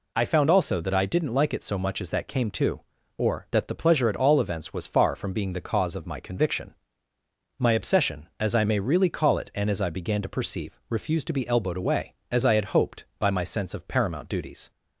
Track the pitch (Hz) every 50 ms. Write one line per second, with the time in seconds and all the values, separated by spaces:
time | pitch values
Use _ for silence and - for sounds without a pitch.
0 | _ _ _ 120 123 - - 156 143 147 175 196 - - 104 87 80 92 92 95
1 | 98 98 - 175 170 127 113 135 151 151 - 95 - - 104 92 92 95 98 -
2 | 95 - - 90 - - - 135 123 107 - - 147 104 76 73 _ _ _ _
3 | _ _ _ - 120 110 85 - - _ - 113 - - - - - 165 165 135
4 | 131 110 95 - 127 139 156 143 110 90 85 80 78 - - 92 - - - 135
5 | 113 80 71 - - 98 90 110 101 95 87 90 - - - 104 92 90 85 92
6 | 80 85 76 65 - - 92 101 151 - - - - - - _ _ _ _ _
7 | _ _ _ _ _ _ _ _ _ _ _ _ 127 120 113 110 - - - 185
8 | - - 76 71 80 _ _ _ 110 104 101 113 110 104 107 104 95 117 156 185
9 | 190 170 - - 156 143 104 80 - - - 104 101 104 101 98 98 87 80 92
10 | 85 101 104 104 98 - - 131 117 - - 92 76 78 _ _ _ _ 117 107
11 | - - 156 160 - - 143 139 120 - 120 120 95 95 85 90 90 131 156 98
12 | - - _ _ _ _ 120 123 120 123 110 107 101 - - 165 98 - - -
13 | - _ _ _ 107 101 98 92 87 - - 110 98 87 - 92 _ - - 131
14 | 113 92 82 73 69 - 104 90 76 69 69 - - - _ _ _ _ _ _